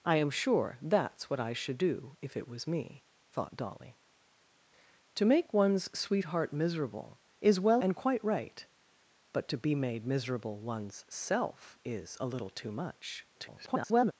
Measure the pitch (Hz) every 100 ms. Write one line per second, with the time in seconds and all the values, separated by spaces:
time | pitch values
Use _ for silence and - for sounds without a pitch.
0 | 175 160 147 - 269 202 104 - 156 202
1 | 127 - - 135 113 120 - 127 180 127
2 | - 139 139 - - 120 - 165 - 139
3 | _ _ _ - - - 104 - - -
4 | _ _ _ _ _ _ _ _ _ _
5 | _ - 208 302 - 208 196 196 - -
6 | - 202 160 170 156 147 165 170 131 98
7 | - - _ _ 208 185 202 240 190 185
8 | 262 262 208 180 - - - _ _ _
9 | _ _ _ 139 - 135 151 143 127 113
10 | 117 135 123 123 113 104 113 113 101 -
11 | - - - 214 226 - - - - 110
12 | 82 - 127 123 98 - 113 107 180 -
13 | - - - _ - - - - - 233
14 | 233